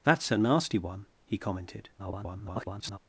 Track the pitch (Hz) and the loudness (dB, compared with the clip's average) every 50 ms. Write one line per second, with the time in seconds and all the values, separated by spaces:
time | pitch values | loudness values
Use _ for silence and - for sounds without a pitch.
0 | _ 143 165 165 - - 123 104 107 117 139 160 165 - - 101 90 90 92 98 | _ 4 4 4 4 2 4 4 6 6 6 4 4 2 0 0 0 -2 -8 -10
1 | 101 _ _ _ _ _ 110 98 - 107 92 92 90 - - 107 104 - _ - | -12 _ _ _ _ _ -4 -2 -2 -4 -4 -4 -6 -10 -12 -14 -14 -14 _ -12
2 | 95 95 92 98 101 87 92 98 104 95 92 - - - 101 104 - - 101 98 | -8 -8 -6 -6 -6 -8 -8 -8 -8 -6 -6 -4 -4 -6 -8 -8 -8 -10 -10 -10
3 | _ | _